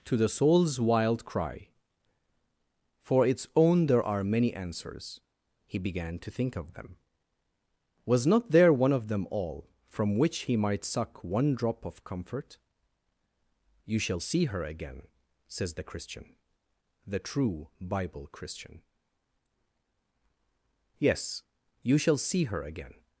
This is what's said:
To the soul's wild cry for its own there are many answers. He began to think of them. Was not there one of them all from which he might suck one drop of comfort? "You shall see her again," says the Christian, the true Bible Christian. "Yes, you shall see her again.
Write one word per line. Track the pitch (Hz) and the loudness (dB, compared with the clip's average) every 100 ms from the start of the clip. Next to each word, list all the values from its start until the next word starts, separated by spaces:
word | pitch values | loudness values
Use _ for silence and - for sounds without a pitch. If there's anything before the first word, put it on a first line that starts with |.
To | - 120 | 0 0
the | 110 | 2
soul's | - 143 175 170 123 | 2 4 6 4 2
wild | 113 113 110 117 | 2 4 2 0
cry | - 104 78 62 - _ _ _ _ _ _ _ _ _ _ _ _ _ | -2 -4 -4 -8 -18 _ _ _ _ _ _ _ _ _ _ _ _ _
for | - 131 | 0 2
its | 123 131 - | 4 0 0
own | - 165 175 156 | 4 6 4 4
there | 120 | 4
are | - 101 | 2 -2
many | 98 113 120 | 0 2 2
answers. | - 90 85 - - - - _ _ _ _ | 0 -8 -8 -12 -12 -16 -18 _ _ _ _
He | _ 104 | _ -6
began | 92 87 82 87 | -4 -4 -6 -8
to | - | -8
think | - 127 | -4 -4
of | 101 80 | -4 -10
them. | - - - _ _ _ _ _ _ _ _ _ _ | -14 -16 -18 _ _ _ _ _ _ _ _ _ _
Was | - 123 131 | 0 2 4
not | 226 233 | 2 6
there | 156 175 | 8 8
one | 135 131 | 6 4
of | 135 107 | 2 0
them | 107 90 | -4 -2
all | 104 87 71 - _ _ | -4 -4 -8 -14 _ _
from | - 104 101 | -2 0 2
which | 160 - | 0 0
he | - | -2
might | 117 104 101 | 0 0 -2
suck | - 123 113 - | -4 -4 -6 -8
one | 87 101 147 | -4 0 0
drop | 127 117 113 | 2 -2 -2
of | 87 - | -10 -12
comfort? | - 92 90 127 - - _ _ _ _ _ _ _ _ _ _ _ _ | -10 -10 -8 -10 -12 -20 _ _ _ _ _ _ _ _ _ _ _ _
"You | - 107 | -4 -4
shall | - 90 | -2 -4
see | - 165 | -2 0
her | 156 95 | 0 -2
again," | 78 82 76 65 - _ _ _ _ | -6 -8 -12 -12 -18 _ _ _ _
says | - 92 | -6 -6
the | 82 | -6
Christian, | - 85 - - - _ _ _ _ _ _ _ | -10 -12 -12 -16 -16 _ _ _ _ _ _ _
the | 104 98 | -6 -6
true | - 143 123 80 71 _ | -4 0 0 -2 -10 _
Bible | 90 98 90 71 - | -6 -4 -4 -8 -14
Christian. | - - - - 87 _ _ _ _ _ _ _ _ _ _ _ _ _ _ _ _ _ _ _ _ _ _ | -14 -14 -14 -16 -20 _ _ _ _ _ _ _ _ _ _ _ _ _ _ _ _ _ _ _ _ _ _
"Yes, | 139 - - - _ _ _ _ | 2 2 -6 -12 _ _ _ _
you | 117 151 | 2 2
shall | 170 143 | 4 2
see | - 185 | 0 -2
her | 139 87 | 0 -4
again. | 71 80 67 - _ _ | -6 -10 -14 -18 _ _